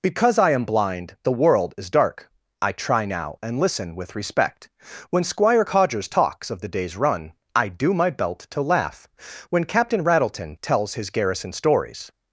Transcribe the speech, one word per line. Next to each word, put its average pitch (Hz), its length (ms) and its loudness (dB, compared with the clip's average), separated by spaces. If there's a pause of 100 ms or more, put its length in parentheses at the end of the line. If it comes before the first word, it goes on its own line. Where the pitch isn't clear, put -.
Because 214 360 2
I 185 100 6
am 127 160 2
blind 98 560 -2
the 131 100 0
world 123 460 4
is 92 140 -10
dark. - 400 2 (280)
I 101 120 0
try 110 340 0
now 85 380 -6
and 117 160 -4
listen 98 360 -2
with 90 200 -10
respect - 520 -2 (440)
when 175 120 2
Squire 214 400 2
Codgers 175 460 0
talks - 440 -2
of 98 100 -6
the 104 80 -8
day's 90 260 -4
run. 92 380 -2 (200)
I 120 140 2
do 127 260 -2
my 180 160 2
belt 90 420 -4
to 147 100 -4
laugh 139 480 -2 (400)
when 170 160 0
Captain 226 400 0
Rattleton 110 560 0
tells 107 340 -2
his 107 160 -6
garrison 95 400 -2
stories. 85 640 -2 (200)